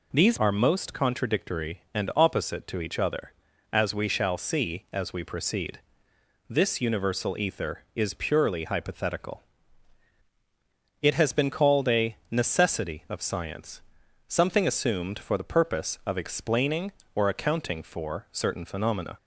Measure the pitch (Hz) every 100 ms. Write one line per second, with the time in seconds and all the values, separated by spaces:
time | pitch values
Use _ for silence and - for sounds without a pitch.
0 | _ 131 202 233 107 101 123 185 - -
1 | 131 123 117 104 - 85 78 87 _ 107
2 | 101 - 160 107 - 78 - 90 82 -
3 | 95 - - _ _ _ _ 110 107 104
4 | 104 - 98 90 - 160 92 85 _ 98
5 | 92 90 82 85 - 104 82 - _ _
6 | _ _ _ _ _ 120 196 - 120 110
7 | 95 92 104 92 101 - 80 78 _ -
8 | 104 - - 151 131 85 80 92 - -
9 | 92 87 - - _ _ _ - - _
10 | _ _ _ _ _ _ _ _ _ _
11 | 147 135 151 - 139 - 143 143 131 117
12 | 113 - _ 120 117 - 180 - 90 76
13 | - 104 - 92 80 - - - - -
14 | _ _ _ - 180 208 175 - 135 95
15 | 90 104 - 98 - 165 165 80 - -
16 | - 92 - - - 117 139 156 196 _
17 | - - 101 - 156 160 - 80 - -
18 | 78 80 - - 104 90 85 95 110 101
19 | 82 -